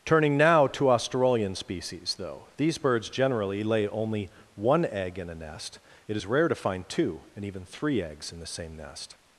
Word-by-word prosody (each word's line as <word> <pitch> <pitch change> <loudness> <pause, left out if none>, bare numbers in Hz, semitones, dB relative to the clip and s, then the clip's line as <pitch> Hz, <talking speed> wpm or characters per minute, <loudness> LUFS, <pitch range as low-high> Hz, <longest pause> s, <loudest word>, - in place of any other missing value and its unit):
Turning 155 -3 +4
now 150 -1 +7
to 135 +1 +1
Australian 120 -4 +2
species: 85 -1 -5
though - - -12
these 155 +3 +1
birds 120 -6 0
generally 115 -5 -1
lay 110 -1 +1
only 110 -1 -4 0.3
one 145 +11 +3
egg 95 - -5
in 85 -2 -9
a 85 - -11
nest, 80 -2 -12 0.3
it 105 - -4
is 105 - -5
rare 140 +10 +3
to - - -1
find 90 -3 -5
two - - -2 0.2
and 100 - -10
even 95 -2 -10
three 145 +10 -2
eggs 75 0 -10
in 85 - -15
the 80 - -14
same 80 -2 -9
nest. 75 -3 -13
105 Hz, 190 wpm, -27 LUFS, 90-130 Hz, 0.3 s, now